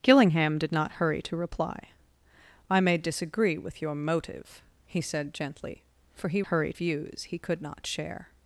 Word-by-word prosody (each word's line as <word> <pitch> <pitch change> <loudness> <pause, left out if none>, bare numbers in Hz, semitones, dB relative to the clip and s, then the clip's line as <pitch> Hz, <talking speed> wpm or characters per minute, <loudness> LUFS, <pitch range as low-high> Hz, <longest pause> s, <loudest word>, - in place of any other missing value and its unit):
Gillingham 165 - +8
did 160 0 -1
not 155 -2 +1
hurry 160 -3 +1
to - - -5
reply. 170 -1 -4 0.8
"I 190 0 +6
may 175 -2 +5
disagree 165 +3 0
with - - -10
your 155 -1 -3
motive," 160 +2 -4 0.2
he 175 - -2
said 150 -2 -4
gently, 145 -3 -8 0.3
for - - -4
he 200 +4 +1
hurry 165 -5 +1
views 160 -3 -4
he 175 - -7
could 170 0 -3
not 145 -1 -11
share. - - -5
165 Hz, 165 wpm, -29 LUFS, 155-175 Hz, 0.8 s, Gillingham